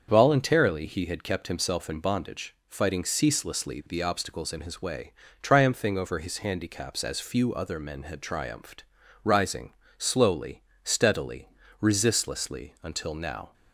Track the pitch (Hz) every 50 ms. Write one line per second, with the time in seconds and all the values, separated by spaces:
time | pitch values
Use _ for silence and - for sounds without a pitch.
0 | _ - 107 107 120 147 156 131 - - 147 165 143 101 82 76 78 - - 101
1 | 90 82 85 76 _ - 95 92 - - 90 82 - - 90 82 - - 80 78
2 | 80 95 101 95 80 - - - - - _ _ _ _ - - 107 98 95 90
3 | 85 - - - 151 151 135 - - 87 76 - - 73 60 69 - - 87 85
4 | 85 87 87 - - - - 85 80 - - 80 76 85 82 - - 90 78 62
5 | - - _ _ - - _ _ - - 143 139 135 131 123 - - 104 98 95
6 | 92 - 90 80 78 87 - - - 104 95 90 85 80 - - 67 67 - -
7 | - 60 - - - - - 123 123 120 - - 92 - 87 80 73 73 71 69
8 | 69 82 82 71 - - 90 80 67 60 57 55 - - - - - _ _ _
9 | _ - - _ _ 104 104 101 95 - - 62 60 - _ _ _ _ _ _
10 | - - - 127 123 101 90 71 57 - - - _ _ _ _ _ - - -
11 | 120 110 95 82 71 62 58 - - _ _ _ - - - _ 104 107 104 98
12 | 104 117 104 - - - 69 - - - 67 62 65 - _ _ - 82 - -
13 | - 82 78 78 82 80 60 - 87 - _ _ _ _